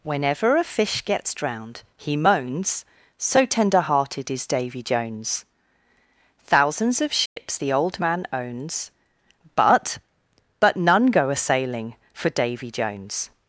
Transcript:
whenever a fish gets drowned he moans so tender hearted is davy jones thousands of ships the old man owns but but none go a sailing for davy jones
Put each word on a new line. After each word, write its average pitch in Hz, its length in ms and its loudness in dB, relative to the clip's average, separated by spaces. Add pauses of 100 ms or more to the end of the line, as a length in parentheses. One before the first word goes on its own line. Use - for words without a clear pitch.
whenever 147 540 0
a 339 60 2
fish - 420 -2
gets - 300 -2
drowned 117 480 -8 (120)
he 147 220 -4
moans 156 680 0 (340)
so - 260 2
tender 196 360 4
hearted 139 500 -2
is 131 160 -6
davy 127 340 -4
jones 113 640 -4 (960)
thousands 160 580 2
of 294 120 -2
ships - 460 -6
the 139 160 -2
old 170 260 0
man 175 320 -2
owns 123 600 -8 (640)
but - 420 4 (640)
but 208 160 4
none 185 300 4
go 151 220 4
a 139 60 0
sailing 123 600 -2 (180)
for - 160 -2
davy 120 420 -2
jones 101 580 -4 (180)